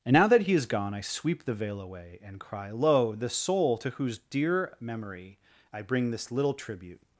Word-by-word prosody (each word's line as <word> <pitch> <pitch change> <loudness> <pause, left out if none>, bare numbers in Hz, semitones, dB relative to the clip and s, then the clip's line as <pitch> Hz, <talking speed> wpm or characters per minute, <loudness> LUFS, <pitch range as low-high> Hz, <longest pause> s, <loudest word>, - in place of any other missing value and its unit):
And 125 +4 +5
now 155 +7 +9
that 240 -1 +7
he 195 -1 +1
is 160 -8 +3
gone, 100 -3 -3
I 100 - -7
sweep 155 +11 -3
the 125 - -3
Veil 105 -2 -6
away 90 -2 -15
and 100 -1 -15
cry, 100 -1 -10
Lo! 125 -2 +3
the 120 +3 -5
soul 175 -1 +1
to 130 +4 -5
whose 125 -3 -5
dear 160 +9 -1
memory 100 -5 -11 0.3
I 105 - -9
bring 125 +2 -1
this 115 +1 -7
little 140 +3 0
tribute. 90 -9 -13
115 Hz, 210 wpm, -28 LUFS, 100-140 Hz, 0.3 s, now